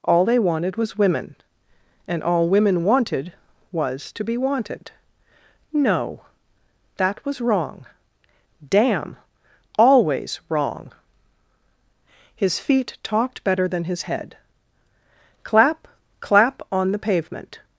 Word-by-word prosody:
All 175 +1 +4
they 240 +4 +3
wanted 180 -1 -1
was 225 -3 -3
women. 195 -5 0 0.7
And 170 -3 -4
all 170 -1 +2
women 195 -2 +3
wanted 200 - +1 0.4
was 145 -5 -4
to 215 - -6
be 230 +2 -3
wanted. 265 -3 -4 0.8
No. 295 -2 0 0.7
That 190 +1 -1
was 280 -2 -4
wrong. 215 -9 -2 0.8
Damn! 210 - +1 0.6
Always 255 +4 +4
wrong! - - -3 1.4
His 190 -5 0
feet 265 -3 0
talked 235 +4 -2
better 185 -1 +1
than 175 -2 -4
his 180 0 -4
head. - - -7 1.1
Clap, 235 +9 +4 0.3
clap 215 +6 +4
on 190 0 0
the 205 - -2
pavement. 185 -7 -4
205 Hz, 110 wpm, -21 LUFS, 180-235 Hz, 1.4 s, All